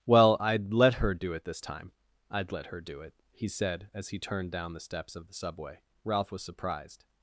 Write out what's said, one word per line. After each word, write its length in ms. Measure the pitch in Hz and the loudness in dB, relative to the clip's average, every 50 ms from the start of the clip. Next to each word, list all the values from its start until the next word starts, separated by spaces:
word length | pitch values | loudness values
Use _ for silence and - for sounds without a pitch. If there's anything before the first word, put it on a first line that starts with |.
| _ | _
"Well, 320 | 120 117 117 113 110 107 - | 8 10 10 10 10 8 4
I'd 340 | 104 110 110 110 101 98 107 | 2 0 0 0 -2 0 4
let 220 | 117 123 127 120 | 6 6 6 6
her 180 | - 117 104 92 | 4 2 2 2
do 200 | 85 92 90 82 | 0 -4 -4 -4
it 100 | 80 _ | -6 _
this 160 | 87 80 - | -8 -10 -8
time 320 | - - 71 78 85 90 _ _ _ _ _ _ _ _ | -8 -10 -10 -10 -12 -16 _ _ _ _ _ _ _ _
I'd 220 | 101 101 98 90 98 | -4 -4 -4 -4 -6
let 140 | 78 71 | -8 -8
her 120 | - - 87 | -8 -12 -12
do 220 | 80 82 73 71 | -10 -12 -12 -12
it," 120 | 78 78 _ _ _ _ _ | -12 -16 _ _ _ _ _
he 160 | - 113 101 | -6 -6 -6
said 400 | - - 104 92 87 85 95 98 - | -2 -2 -2 -2 -2 -6 -10 -12 -12
as 160 | 101 98 - | -12 -10 -8
he 100 | 104 95 | -10 -10
turned 300 | - - 101 98 92 90 | -6 -6 -6 -6 -4 -6
down 220 | 87 87 85 85 | -6 -6 -8 -8
the 80 | 85 80 | -10 -12
steps 340 | - - - 82 80 - - | -10 -10 -10 -10 -10 -10 -14
of 140 | 85 82 | -16 -16
the 60 | - - | -14 -14
Subway. 480 | - - 87 82 78 78 71 76 - _ _ _ _ _ | -8 -8 -8 -8 -8 -12 -12 -12 -16 _ _ _ _ _
Ralph 260 | 107 107 101 101 - | -2 0 0 0 -2
was 100 | 101 92 | -8 -12
surprised 640 | - - 87 - - 92 82 76 76 87 - _ _ _ _ _ | -10 -12 -12 -8 -6 -6 -6 -6 -8 -16 -20 _ _ _ _ _